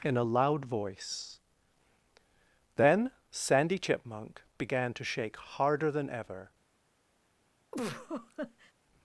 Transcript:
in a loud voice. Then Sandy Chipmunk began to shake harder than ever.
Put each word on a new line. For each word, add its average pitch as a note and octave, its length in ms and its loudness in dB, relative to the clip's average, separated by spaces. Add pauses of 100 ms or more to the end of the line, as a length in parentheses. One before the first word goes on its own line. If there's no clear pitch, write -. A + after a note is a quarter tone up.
in C3 140 2
a A#2+ 60 2
loud C3+ 440 2
voice. G#2 720 -6 (1400)
Then G3 340 6 (180)
Sandy D#3+ 480 2
Chipmunk A2+ 640 -4 (180)
began B2+ 360 -2
to - 100 -10
shake A2+ 320 -6
harder D3 560 0
than D3 180 -4
ever. G2 400 -8 (2500)